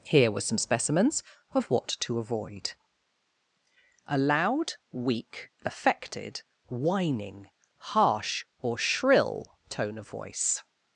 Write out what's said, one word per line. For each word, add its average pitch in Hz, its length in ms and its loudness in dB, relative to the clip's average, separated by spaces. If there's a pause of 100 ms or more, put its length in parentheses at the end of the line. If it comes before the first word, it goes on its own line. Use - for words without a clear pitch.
Here 123 280 6
were 107 100 -2
some - 160 -2
specimens 156 640 2 (300)
of 262 160 -2
'What - 320 0
to 117 160 -2
Avoid': 107 560 -6 (1300)
A 147 100 0
loud, 165 560 2 (180)
weak, 123 600 -4 (120)
affected, - 800 -2 (260)
whining, 123 800 -2 (300)
harsh, - 680 0 (160)
or 117 160 -2
shrill 147 680 2 (240)
tone 107 280 -4
of 107 100 -12
voice. - 560 -6 (320)